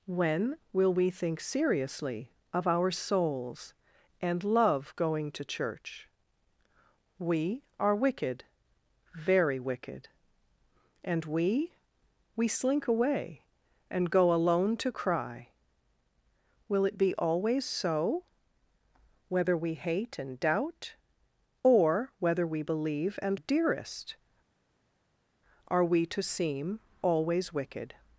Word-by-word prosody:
When 180 - 0 0.2
will 190 -1 +4
we 180 0 +3
think 170 -3 -4
seriously 135 - -2 0.2
of 180 +1 -1
our 175 +2 +3
souls, 160 -9 -2 0.5
and 175 0 -2
love 205 -10 +3
going 155 -3 -1
to 145 - -8
church? - - -6 1.1
We 175 - -1 0.2
are 205 0 +4
wicked, 215 - -1 0.7
very 165 -4 +3
wicked. 125 - -7 0.9
And 165 -2 -2
we 185 - 0 0.6
we 230 0 +2
slink 265 +5 +1
away 240 +5 0 0.5
and 180 -1 0
go 180 -1 +6
alone 175 +6 +3
to 255 - -1
cry. - - -3 1.2
Will 195 -2 +2
it 195 +1 -2
be 195 -1 +3
always 220 +11 +1
so? 175 - 0 1.0
Whether 180 -1 +2
we 165 -1 -3
hate 180 +8 -3
and 130 -2 -8
doubt, 275 - -1 0.7
or 225 -1 +6
whether 170 -1 +2
we 155 -1 -3
believe 155 +4 -2
and 195 0 -1
dearest, 305 +11 -1 1.5
are 180 0 +4
we 170 -1 +3
to 195 - -3
seem 175 +3 -2 0.2
always 170 0 +1
wicked? 140 -2 -6
175 Hz, 105 wpm, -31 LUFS, 160-205 Hz, 1.5 s, go